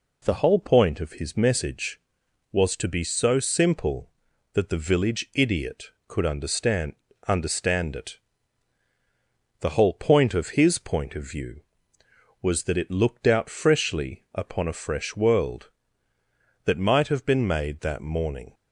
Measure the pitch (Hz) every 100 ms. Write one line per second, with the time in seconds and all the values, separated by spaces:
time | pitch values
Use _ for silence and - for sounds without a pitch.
0 | _ _ - 95 151 196 - 123 95 73
1 | 78 - 82 - 123 123 73 64 - -
2 | _ _ _ _ _ 98 95 - 92 87
3 | 82 - 117 135 - - 175 165 78 65
4 | - _ _ _ _ - 92 85 78 90
5 | 104 117 - - 131 87 64 - - _
6 | _ - 82 73 78 - 120 98 76 -
7 | _ _ - 95 80 - 92 90 82 67
8 | - - _ _ _ _ _ _ _ _
9 | _ _ _ _ _ _ - - 101 -
10 | - 147 127 92 - - 160 - - 82
11 | 67 76 69 76 62 71 _ _ _ _
12 | _ _ _ _ 95 85 - 90 82 92
13 | 120 _ - 113 - - 156 156 - 80
14 | 67 - _ - - - 85 - - 73
15 | - 101 113 113 69 60 - _ _ _
16 | _ _ _ _ _ _ - 90 98 135
17 | 151 139 - 135 110 80 73 73 80 71
18 | 71 82 80 67 - _ _